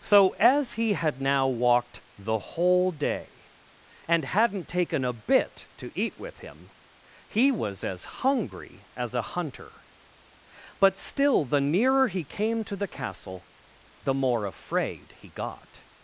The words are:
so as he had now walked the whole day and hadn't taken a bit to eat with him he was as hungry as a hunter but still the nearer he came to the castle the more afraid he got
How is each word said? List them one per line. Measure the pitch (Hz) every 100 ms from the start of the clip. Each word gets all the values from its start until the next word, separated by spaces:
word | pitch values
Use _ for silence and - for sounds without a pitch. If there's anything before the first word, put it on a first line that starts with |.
so | - 202 190
as | - 233 285 277
he | - 226
had | 185 165 131
now | 135 139 135
walked | 120 123 120 - - - -
the | 101 110
whole | - - 180 180 185
day | 151 135 101 82 - - - - - - - -
and | 170
hadn't | 135 147 226 190 156
taken | 180 175 151
a | 127
bit | 117 - 262 - - - -
to | 123
eat | - 226 -
with | 92 -
him | 87 73 95 - - _ - - -
he | 214 269
was | 214 107 98
as | 107 92 -
hungry | - 262 277 127 92 76 87 - -
as | 120
a | 120
hunter | 110 - 160 - 78 - - - - - - - - - - -
but | 190 190
still | - - 285 226
the | 131 143
nearer | 139 175 254 269 247
he | 175
came | 151 - 220 226
to | 214 196
the | 196
castle | - 117 92 101 92 - - - - - -
the | -
more | 135 131 120 101
afraid | - - 175 131 80 - -
he | 92
got | - 117 76 - - - -